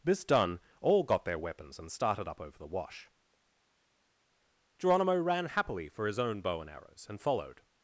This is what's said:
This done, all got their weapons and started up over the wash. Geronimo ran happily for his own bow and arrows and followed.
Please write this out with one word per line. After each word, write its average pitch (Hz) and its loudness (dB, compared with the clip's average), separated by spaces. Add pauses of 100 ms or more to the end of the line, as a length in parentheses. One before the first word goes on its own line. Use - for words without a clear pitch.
This 185 0
done, 95 4 (200)
all 185 4
got 95 2
their 87 -2
weapons 80 -8
and 82 -12
started 104 0
up 78 -12
over 76 -12
the - -14
wash. 85 -8 (1700)
Geronimo 185 4
ran 175 0
happily 101 -4
for 107 -4
his 104 0
own 117 -2
bow 87 -2
and 78 -14
arrows - -18
and 104 -10
followed. 80 -2 (220)